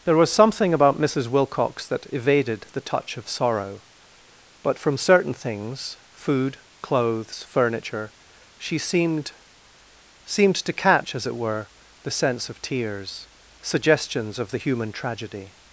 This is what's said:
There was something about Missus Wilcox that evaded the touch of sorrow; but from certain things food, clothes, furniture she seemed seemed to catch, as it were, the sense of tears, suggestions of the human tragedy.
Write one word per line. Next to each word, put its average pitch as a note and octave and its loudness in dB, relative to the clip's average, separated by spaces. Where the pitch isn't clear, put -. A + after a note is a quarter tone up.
There D#3+ 4
was E3 6
something G#3+ 4
about C#3+ 6
Missus C#3+ 0
Wilcox B2+ 0
that - -6
evaded B2+ 0
the C3+ -6
touch - -6
of A#2+ -12
sorrow; G2+ -2
but C#3 0
from C#3+ 0
certain D3+ 4
things A2+ -8
food, C3+ -2
clothes, A#2 -2
furniture A2+ -2
she - -6
seemed E3 0
seemed G3 4
to - -4
catch, E3+ 2
as B2+ -6
it A#2 -4
were, A2 -4
the - -10
sense B2+ -2
of - -12
tears, G#2+ -6
suggestions C3+ 0
of A2 -4
the B2+ -6
human A#2 -4
tragedy. A2 -8